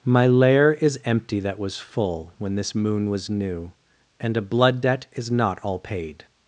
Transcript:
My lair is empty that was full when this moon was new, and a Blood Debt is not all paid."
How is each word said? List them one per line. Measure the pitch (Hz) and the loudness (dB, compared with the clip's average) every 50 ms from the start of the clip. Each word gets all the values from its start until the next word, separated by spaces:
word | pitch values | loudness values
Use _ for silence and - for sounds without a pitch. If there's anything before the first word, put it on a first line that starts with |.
| _ | _
My | 127 123 123 123 | 4 4 4 6
lair | 127 123 123 127 131 135 139 147 151 156 | 6 6 6 6 6 6 6 6 4 4
is | 151 - - 131 123 - | 2 0 0 0 -2 -2
empty | 120 117 113 110 - 107 101 | -2 -2 -2 -2 -2 -6 -4
that | 95 101 95 101 | -4 -4 -6 -6
was | 101 98 - | -8 -8 -8
full | - - - - 123 107 92 85 80 80 85 _ _ | -10 -16 -8 -4 -2 -2 -2 -2 -6 -8 -14 _ _
when | 104 98 98 | -6 -4 -4
this | 101 98 - - | -4 -6 -4 -4
moon | 110 107 107 107 104 104 104 | -2 -2 0 0 -2 -2 -2
was | 101 98 98 - | -4 -6 -4 -6
new, | 107 101 98 95 87 85 85 85 _ _ _ _ _ _ _ _ _ _ | -4 -4 -4 -4 -6 -8 -10 -12 _ _ _ _ _ _ _ _ _ _
and | - 113 110 | -6 -4 -2
a | 117 | -4
Blood | 101 98 113 120 123 127 127 127 | -4 -2 2 2 4 2 2 2
Debt | 127 127 127 131 - _ | 0 0 -2 -2 -6 _
is | _ - 117 117 | _ -12 -6 -2
not | 120 120 117 101 92 - | 0 0 0 0 -2 -4
all | - 101 92 90 | -6 -6 -6 -6
paid." | - - 110 90 82 78 76 - - _ _ _ _ | -8 -8 -8 -8 -8 -10 -12 -18 -20 _ _ _ _